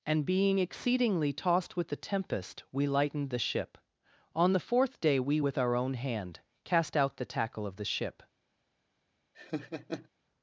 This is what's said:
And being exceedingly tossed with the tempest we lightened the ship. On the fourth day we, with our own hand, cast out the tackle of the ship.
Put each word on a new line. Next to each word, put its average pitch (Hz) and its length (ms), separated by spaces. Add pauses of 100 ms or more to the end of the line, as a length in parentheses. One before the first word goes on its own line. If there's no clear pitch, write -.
And 156 200
being 190 340
exceedingly 196 720
tossed 175 440
with 175 120
the 147 60
tempest - 760
we 143 160
lightened 143 420
the 123 100
ship. - 380 (580)
On 180 180
the 190 60
fourth 262 400
day 143 200
we, 143 220
with 143 220
our 123 180
own 131 180
hand, 117 460 (240)
cast 170 320
out 139 200
the 123 100
tackle 113 400
of 98 100
the 104 80
ship. - 380 (2250)